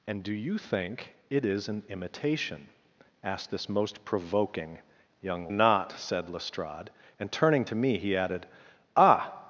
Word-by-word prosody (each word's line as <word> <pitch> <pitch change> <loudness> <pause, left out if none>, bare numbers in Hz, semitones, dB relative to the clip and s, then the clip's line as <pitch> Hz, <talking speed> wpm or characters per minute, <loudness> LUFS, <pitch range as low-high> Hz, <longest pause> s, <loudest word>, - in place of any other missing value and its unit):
"And 100 -3 -5
do 105 +2 -4
you 135 - -3
think 95 - -5 0.2
it 140 0 +1
is 100 +2 -1
an 105 -1 -5
imitation?" 95 - -4 0.5
asked - - -5
this - - -5
most 105 0 -2
provoking 90 -5 -2 0.4
young 90 -1 -5
not," 100 -3 +5
said - - -4
Lestrade, - - -7 0.3
and 105 -1 -6
turning 150 -6 +5
to 115 - -7
me 130 +3 +2
he 100 -1 -1
added: 90 -1 -2 0.5
"Ah! - - +8
105 Hz, 145 wpm, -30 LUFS, 95-110 Hz, 0.5 s, Ah